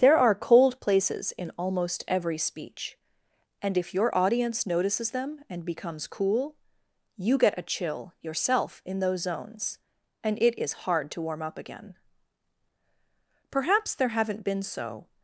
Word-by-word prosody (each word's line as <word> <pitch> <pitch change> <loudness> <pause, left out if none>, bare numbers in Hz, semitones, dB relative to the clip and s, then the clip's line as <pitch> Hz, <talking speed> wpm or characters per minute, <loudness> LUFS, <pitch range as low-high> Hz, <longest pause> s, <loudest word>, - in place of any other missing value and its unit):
There 280 +5 +9
are 240 -6 +7
cold 250 +5 +7
places 195 -1 +2
in 180 -2 -7
almost 180 -1 -1
every 170 -3 -1
speech, - - -4 0.6
and 200 -2 -1
if 180 - -1
your 210 +6 +3
audience 230 +4 +2
notices 195 +6 +1
them 275 +4 -5
and 175 -2 -8
becomes 165 -2 -6
cool, 240 +10 -1 0.6
you 225 +8 +3
get 230 -8 +4
a - - -3
chill 175 +1 -4
yourself 165 +11 0
in 190 +1 -4
those 185 -2 0
zones, 210 +5 -4 0.5
and 215 0 -1
it 235 0 +5
is - - -4
hard 160 -5 +1
to 170 - -5
warm 160 -1 -4
up 155 0 -6
again. - - -12 1.5
Perhaps 370 +11 +2
there 260 - +2
haven't 220 -2 -1
been 195 0 -1
so 195 - -7
195 Hz, 150 wpm, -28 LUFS, 175-235 Hz, 1.5 s, There